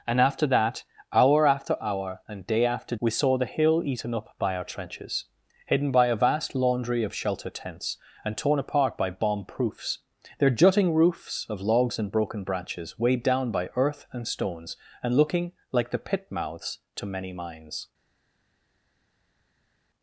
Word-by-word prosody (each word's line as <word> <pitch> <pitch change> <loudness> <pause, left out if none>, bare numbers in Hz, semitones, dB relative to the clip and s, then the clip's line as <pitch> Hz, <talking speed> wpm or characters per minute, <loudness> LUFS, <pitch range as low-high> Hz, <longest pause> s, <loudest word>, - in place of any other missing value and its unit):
And 120 +1 +2
after 140 +4 +4
that, 115 -3 +2 0.3
hour 150 +4 +7
after 140 -1 +2
hour, 95 -3 -4
and 100 -4 -11
day 115 +1 +3
after 120 0 -2
we 115 - +2
saw 130 +3 +3
the 125 - 0
hill 160 +4 +3
eaten 120 -4 -3
up 115 -1 -6
by 95 -1 0
our 90 - -4
trenches, - - -6 0.4
hidden 140 0 +1
by 125 -1 +6
a 120 - +2
vast 135 +9 +2
laundry 125 -2 +1
of 105 - -5
shelter - - -3
tents, - - -6 0.3
and 110 0 -3
torn 150 0 +2
apart 140 -3 +1
by 95 - 0
bomb 105 +2 -1
proofs, - - -3 0.4
their 140 - +6
jutting 185 - +6
roofs 165 +2 +2
of 105 -4 -5
logs 115 +4 +2
and 105 -3 -3
broken 110 -2 -1
branches 90 -3 -5
weighed 120 +2 +2
down 130 -1 +2
by 90 -4 -2
earth 145 +3 0
and 120 -2 -6
stones 85 -3 -4 0.3
and 125 0 0
looking 175 +4 +3 0.2
like 120 -2 +1
the - - -1
pit 195 0 -4
mouths 80 +2 -5 0.2
to - - -5
many 95 -1 -6
mines. 80 -3 -8
120 Hz, 165 wpm, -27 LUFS, 100-140 Hz, 0.4 s, hour